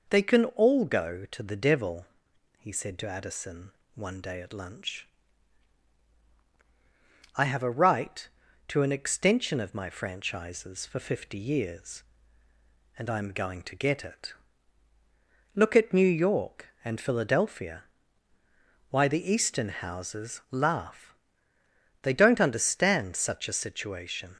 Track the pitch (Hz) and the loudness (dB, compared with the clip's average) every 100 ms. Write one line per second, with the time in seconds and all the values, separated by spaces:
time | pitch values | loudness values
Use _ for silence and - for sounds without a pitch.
0 | _ 202 196 240 226 - 226 277 165 104 | _ 2 6 4 4 4 6 6 2 0
1 | 82 90 98 - 101 101 135 151 98 85 | -2 -8 -10 -12 -8 0 4 4 0 -6
2 | - _ _ _ _ _ 110 - 107 90 | -14 _ _ _ _ _ -10 -8 -8 -8
3 | 107 95 101 - 95 85 95 _ _ - | -8 -6 -8 -10 -12 -14 -16 _ _ -10
4 | 98 95 92 90 87 107 90 120 - - | -8 -8 -8 -10 -10 -10 -12 -10 -10 -10
5 | - _ _ _ _ _ _ _ _ _ | -16 _ _ _ _ _ _ _ _ _
6 | _ _ _ _ _ _ _ _ _ _ | _ _ _ _ _ _ _ _ _ _
7 | _ _ - - 139 131 123 120 180 127 | _ _ -10 -2 0 0 -2 4 4 4
8 | - - - _ _ _ - 147 139 139 | -2 -12 -20 _ _ _ -2 0 2 0
9 | - - 185 240 - 139 101 104 90 - | -4 2 4 4 0 -2 -2 -6 -8 -6
10 | 101 92 - 95 85 90 95 92 - 104 | -8 -6 -8 -8 -10 -12 -12 -12 -8 -8
11 | - 123 - 101 110 147 95 85 - - | -4 -6 -6 -8 -2 -2 -2 -8 -14 -18
12 | _ _ _ _ _ _ _ _ _ - | _ _ _ _ _ _ _ _ _ -10
13 | 117 110 101 95 95 92 - 95 139 139 | -4 -4 -4 -4 -6 -6 -12 -4 -2 -2
14 | 90 - - - _ _ _ _ _ _ | -6 -14 -18 -18 _ _ _ _ _ _
15 | _ _ _ _ _ 196 220 233 220 190 | _ _ _ _ _ 2 6 6 6 4
16 | 190 165 127 175 95 - - _ 117 113 | 4 4 2 2 -2 -12 -20 _ -8 -4
17 | - 120 107 135 214 - 87 82 _ _ | -2 -2 2 2 2 -4 -12 -12 _ _
18 | _ _ _ _ _ _ _ _ _ 131 | _ _ _ _ _ _ _ _ _ 2
19 | 143 160 180 226 - - 104 - 87 90 | 2 2 0 0 0 -2 -4 -4 -8 -8
20 | 90 107 113 - _ 131 147 156 80 - | -8 -10 -10 -14 _ 0 2 0 -6 -16
21 | - _ _ _ _ _ _ _ _ _ | -20 _ _ _ _ _ _ _ _ _
22 | 139 131 214 240 170 110 - - 185 185 | -2 6 6 8 4 2 -2 2 4 4
23 | 95 - - 98 - - 104 - 104 92 | 0 -6 -4 -4 -4 -4 -6 -8 -8 -10
24 | 87 - 90 | -8 -10 -10